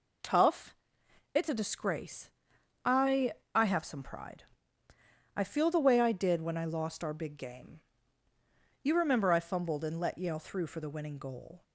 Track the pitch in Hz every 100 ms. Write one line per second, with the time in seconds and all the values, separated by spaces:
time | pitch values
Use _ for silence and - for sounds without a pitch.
0 | _ _ - 175 233 - - _ _ _
1 | _ _ _ - 339 226 208 - 208 160
2 | 170 - - _ _ _ _ _ 247 262
3 | 269 269 254 - _ 220 214 180 - 143
4 | - 69 - - - _ _ _ _ _
5 | _ _ _ - 196 285 320 330 269 240
6 | 240 190 185 170 160 165 165 160 160 -
7 | 156 156 160 147 123 123 - 160 _ _
8 | _ _ _ _ _ _ _ _ 262 339
9 | 320 247 196 170 - 180 175 151 156 165
10 | 170 - 180 156 - 190 170 165 151 151
11 | 151 143 135 127 110 - _